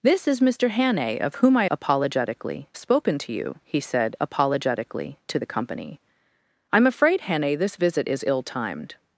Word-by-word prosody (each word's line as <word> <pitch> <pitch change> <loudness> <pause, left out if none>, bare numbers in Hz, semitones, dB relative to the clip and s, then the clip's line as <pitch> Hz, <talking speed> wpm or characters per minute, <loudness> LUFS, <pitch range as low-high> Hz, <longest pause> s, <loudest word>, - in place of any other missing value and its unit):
"This 330 +7 +3
is 275 -3 +1
Mister 250 -1 +4
Hannay, 225 - 0
of 145 - -3
whom 255 +1 +6
I 235 -5 +4
apologetically 140 -2 -2
spoken 250 - +1
to 120 - -8
you," - - -6
he 155 -2 -3
said 120 -4 -1
apologetically 130 - -2
to - - -1
the - - -5
company. - - -7 0.7
"I'm 220 +5 +7
afraid, 300 +8 +4
Hannay, 150 -5 -1
this 195 +6 -2
visit 175 -2 0
is 135 - -3
ill 135 -2 +1
timed." - - -7
155 Hz, 165 wpm, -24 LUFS, -, 0.7 s, I'm